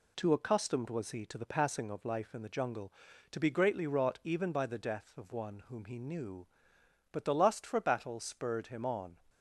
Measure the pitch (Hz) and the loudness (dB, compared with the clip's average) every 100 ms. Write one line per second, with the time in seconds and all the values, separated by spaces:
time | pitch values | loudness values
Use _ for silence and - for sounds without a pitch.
0 | _ - 175 147 - 208 - 139 117 117 | _ 0 4 4 4 2 4 -2 0 -4
1 | 107 120 104 113 117 160 147 - 110 101 | -4 -8 -8 -10 -4 2 2 0 -6 -6
2 | 117 113 110 120 107 - 127 110 98 - | -4 -4 -4 -10 -6 -4 -2 -4 -10 -14
3 | - - _ 160 160 143 196 196 156 139 | -20 -20 _ 0 2 4 4 4 0 4
4 | 131 - - 165 185 143 127 113 117 107 | 2 0 -2 0 0 0 -2 -2 -2 -4
5 | - - 98 120 107 101 - 120 101 123 | -6 -16 -8 -6 -6 -10 -12 -10 -8 -8
6 | 127 170 110 92 90 _ _ _ _ _ | -6 -6 -6 -8 -14 _ _ _ _ _
7 | _ 156 151 147 202 - - 233 156 120 | _ -4 0 6 6 4 -4 0 2 2
8 | 127 117 - - 123 113 104 117 123 113 | 0 -8 -8 -4 -2 -2 -4 -4 -2 -4
9 | 90 87 _ _ | -6 -14 _ _